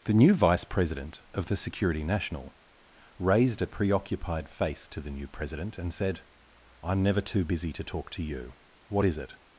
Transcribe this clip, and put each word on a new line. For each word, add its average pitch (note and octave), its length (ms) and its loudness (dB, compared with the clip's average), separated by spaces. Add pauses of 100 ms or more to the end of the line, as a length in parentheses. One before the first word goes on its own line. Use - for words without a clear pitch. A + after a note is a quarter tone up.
The A2 100 2
new C#3 180 8
vice F2 300 4
president D#2 580 -4 (140)
of G2 100 -2
the G#2 100 0
Security E2 480 -2
National D2+ 520 -4 (640)
raised A2 420 4
a F2+ 60 0
preoccupied F#2+ 840 -2
face - 380 -4
to - 120 -8
the D2 120 -8
new C#2 160 -8
president D2+ 500 -8
and E2+ 160 -4
said: F#2+ 280 -2 (640)
"I'm F#2+ 200 0
never G2 180 4
too G2 240 0
busy E2 280 -2
to - 100 -8
talk - 280 -8
to F2+ 120 -6
you. C2 320 -8 (320)
What G2+ 180 2
is E2 140 2
it?" - 180 -12 (220)